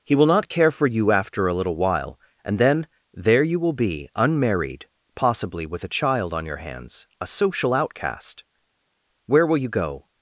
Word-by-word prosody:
He 145 - +2
will 150 +2 +7
not 170 +7 +3
care 160 -2 +4
for 145 0 +1
you 110 -3 +1
after 95 -1 +1
a 90 - 0
little 90 -1 -2
while, 90 0 -2 0.2
and 105 0 -3
then 145 +6 +3 0.3
there 115 +5 +4
you 170 +3 0
will 170 -1 0
be, 95 - -3
unmarried, 110 - 0 0.3
possibly 90 -8 0
with 85 +3 -9
a - - -8
child 120 -11 0
on 80 0 -4
your 75 -2 -7
hands, 60 -2 -9
a - - -6
social 190 -10 +2
outcast! 130 - -4 0.8
Where 150 +7 +5
will 160 0 +2
you 130 -3 -3
go?" 75 - -4
115 Hz, 180 wpm, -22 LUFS, -, 0.8 s, will